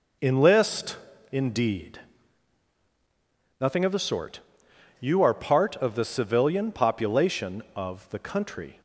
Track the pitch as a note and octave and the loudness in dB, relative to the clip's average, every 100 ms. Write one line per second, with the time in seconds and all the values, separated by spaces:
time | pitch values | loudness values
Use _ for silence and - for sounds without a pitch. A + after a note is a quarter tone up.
0 | _ _ C3+ C3 D#3 G#3+ G#3 - - - | _ _ 0 6 6 6 4 -4 -10 -14
1 | - - _ C3+ C3 G#2+ A#2 F#2+ D#2 - | -18 -20 _ -4 -2 0 0 -2 -8 -20
2 | - _ _ _ _ _ _ _ _ _ | -20 _ _ _ _ _ _ _ _ _
3 | _ _ _ _ _ _ C3 F3+ F#3+ F#3+ | _ _ _ _ _ _ -2 0 0 -2
4 | - G2 D#2+ - _ _ _ _ _ _ | -2 -4 -6 -14 _ _ _ _ _ _
5 | B2 F#3+ D3 A2 - D3 G3+ - B2+ G#2+ | -2 4 4 2 2 2 2 -2 -4 -2
6 | A2+ - G#2 A#2 C#3+ F#3 A3 - A#2 - | -4 -2 0 2 2 0 -4 0 0 2
7 | A2 A#2 F3+ - F#2+ G2 - - F#2 F#2 | 0 2 0 -2 -8 -10 -12 -8 -8 -10
8 | _ G#2+ - G3+ G#3 - D#2+ - | _ -12 -6 -6 -6 -10 -14 -14